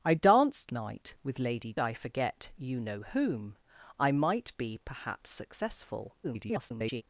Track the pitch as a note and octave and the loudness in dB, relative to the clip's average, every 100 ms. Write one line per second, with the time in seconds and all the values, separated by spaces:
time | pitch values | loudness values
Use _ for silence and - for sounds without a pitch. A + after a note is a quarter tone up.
0 | D#3+ E3 G3 A#3 C#4+ - - A#2+ G#2+ G#2+ | 4 8 10 10 8 2 -4 -4 -6 -8
1 | - - C3+ B2+ B2 A#2+ A#2 A2+ A#2+ A2+ | -12 -8 -8 -2 -2 -2 -4 -2 -2 -2
2 | A#2+ - B2 - - - C3 B2+ G#2+ G#2 | -6 -2 -2 -4 -14 -10 -6 -4 -4 -6
3 | G#2 C4+ C#4 A#2+ G#2 G#2 _ - - - | -4 0 0 -2 -6 -14 _ -20 -20 0
4 | C#3+ C#3+ D#3 A3+ - - A#2 A2 - C3+ | 2 4 2 0 -4 -6 -6 -6 -10 -8
5 | B2 - - - - - A3 - - A2 | -8 -8 -6 -8 -6 -6 -4 -4 -6 -8
6 | A2 _ D#3+ A2 G#2 C#3+ - A2+ A2 B2 | -8 _ -8 -6 -4 -4 -4 -4 -4 -4